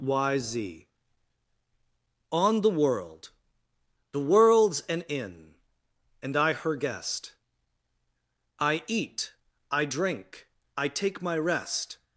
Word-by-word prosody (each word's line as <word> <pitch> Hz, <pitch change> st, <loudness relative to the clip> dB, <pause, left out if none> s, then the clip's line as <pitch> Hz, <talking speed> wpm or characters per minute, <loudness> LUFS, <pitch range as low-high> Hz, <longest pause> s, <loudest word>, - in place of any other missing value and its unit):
Y 135 Hz, +1 st, +1 dB
Z 115 Hz, -9 st, -7 dB, 1.4 s
On 205 Hz, +7 st, +3 dB
the 215 Hz, +1 st, +5 dB
World 130 Hz, -, -1 dB, 0.8 s
THE 140 Hz, -, -3 dB
world's 220 Hz, +7 st, +6 dB
an 165 Hz, +1 st, -2 dB
Inn; 90 Hz, -, -8 dB, 0.7 s
and 135 Hz, +2 st, -5 dB
I 155 Hz, +2 st, +4 dB
her 160 Hz, 0 st, -3 dB
guest. -, -, -5 dB, 1.3 s
I 155 Hz, +3 st, +1 dB
eat; 225 Hz, -1 st, -3 dB, 0.4 s
I 145 Hz, +1 st, +2 dB
drink; 145 Hz, -, -4 dB, 0.3 s
I 140 Hz, -, 0 dB
take 195 Hz, +8 st, -3 dB
my 175 Hz, -2 st, -3 dB
rest. 165 Hz, +2 st, -2 dB
150 Hz, 105 wpm, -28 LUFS, 130-175 Hz, 1.4 s, world's